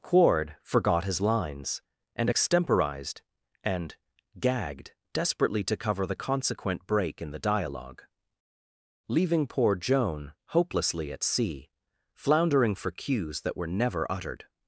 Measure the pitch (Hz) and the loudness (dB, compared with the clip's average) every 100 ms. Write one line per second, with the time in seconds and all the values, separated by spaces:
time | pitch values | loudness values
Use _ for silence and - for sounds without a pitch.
0 | - 180 156 82 76 - - 123 101 85 | 4 6 6 4 0 -8 0 2 4 2
1 | 95 87 104 113 80 71 69 - _ _ | 0 0 0 0 -2 -6 -8 -8 _ _
2 | _ - 117 120 - 175 175 101 73 69 | _ -2 0 0 2 2 4 2 2 -2
3 | 69 - _ _ _ _ 107 92 82 - | -10 -14 _ _ _ _ -2 -2 -4 -10
4 | _ _ _ 92 127 127 78 69 - _ | _ _ _ -2 -2 0 -4 -8 -16 _
5 | _ 156 170 - 135 107 98 107 110 98 | _ -4 -4 0 0 2 -2 -2 -2 -2
6 | 95 98 - 135 - - 101 90 - 107 | -2 -2 -2 -2 -2 -4 -4 -4 0 0
7 | 87 - 78 71 104 104 78 67 64 65 | 0 -4 -8 -4 0 0 -2 -6 -12 -18
8 | - _ _ _ _ _ _ _ _ _ | -20 _ _ _ _ _ _ _ _ _
9 | - 131 180 165 143 - 113 95 101 135 | -2 0 2 2 2 2 2 2 2 2
10 | 107 76 73 - _ 165 175 92 - 82 | 2 -2 -8 -16 _ 0 2 0 -2 -4
11 | 73 71 - - 107 69 - _ _ _ | -6 -4 -4 0 -2 -2 -12 _ _ _
12 | _ _ 135 156 170 143 117 95 95 - | _ _ 2 4 4 4 4 0 -4 -6
13 | - 123 78 76 - - 82 92 120 90 | -4 -2 -2 -4 -6 -4 -4 0 0 0
14 | - 90 78 62 - _ | -2 -4 -6 -10 -16 _